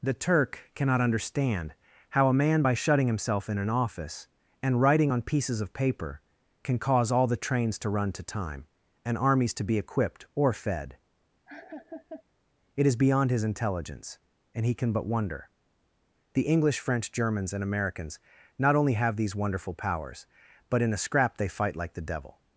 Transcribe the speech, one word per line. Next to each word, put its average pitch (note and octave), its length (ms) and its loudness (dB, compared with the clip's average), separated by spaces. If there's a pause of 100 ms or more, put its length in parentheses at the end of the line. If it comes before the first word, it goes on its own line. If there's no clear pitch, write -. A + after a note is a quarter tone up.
The B2+ 120 -2
Turk - 580 0
cannot C3+ 260 2
understand A#2 760 0 (340)
how C3+ 180 4
a B2+ 60 4
man D3+ 300 4
by C3 120 4
shutting C#3 360 4
himself G#2+ 400 0
in G#2 100 0
an G2+ 100 0
office A2 600 -4 (340)
and B2+ 180 2
writing D3 300 6
on B2 140 0
pieces B2+ 360 -2
of G2+ 140 -6
paper E2+ 480 -4 (420)
can B2+ 140 0
cause A#2+ 340 2
all B2+ 160 4
the A#2 160 -2
trains A#2+ 360 0
to A2 100 -4
run G2+ 240 0
to - 100 -10
time D2+ 440 -8 (400)
and A#2 100 -2
armies B2+ 380 2
to - 80 -6
be G#2+ 160 2
equipped - 560 -2
or C#3+ 180 2
fed. D2 460 -6 (1800)
It C#3+ 120 2
is B2+ 80 2
beyond C3+ 340 2
his A#2 140 0
intelligence, F2+ 760 -4 (380)
and A2+ 100 -2
he A#2+ 80 2
can A#2 180 0
but G#2 140 -2
wonder. G2+ 460 -4 (800)
The - 140 0
English, D3+ 320 2
French, A#2+ 320 -2
Germans, G#2+ 420 -2
and G2+ 80 -4
Americans G2 560 -4 (400)
not C#3+ 180 4
only C#3+ 180 4
have A2+ 240 0
these G#2 180 -2
wonderful G2 380 -2
powers, D#2+ 520 -6 (420)
but B2 140 0
in A#2 100 2
a G2+ 60 0
scrap - 400 0
they G2+ 100 0
fight G2+ 280 -2
like E2+ 180 -6
the E2+ 160 -8
devil. D2+ 300 -8 (160)